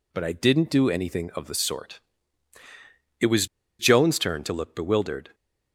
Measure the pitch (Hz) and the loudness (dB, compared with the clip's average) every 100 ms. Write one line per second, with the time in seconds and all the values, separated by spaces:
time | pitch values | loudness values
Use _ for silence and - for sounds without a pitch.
0 | _ - 82 87 127 139 160 139 131 90 | _ -8 -6 0 2 2 2 2 2 0
1 | 90 90 85 - 76 73 - 78 - - | -4 -6 -6 -10 -8 -6 -6 -6 -12 -20
2 | _ _ _ _ _ - - - - _ | _ _ _ _ _ -20 -20 -20 -20 _
3 | _ _ 117 110 98 _ _ _ - 120 | _ _ 0 2 -2 _ _ _ 4 6
4 | 165 151 95 80 73 85 80 - 85 107 | 6 0 -4 -4 -6 -6 -8 -8 -2 0
5 | 92 69 69 _ _ _ _ | 0 -8 -12 _ _ _ _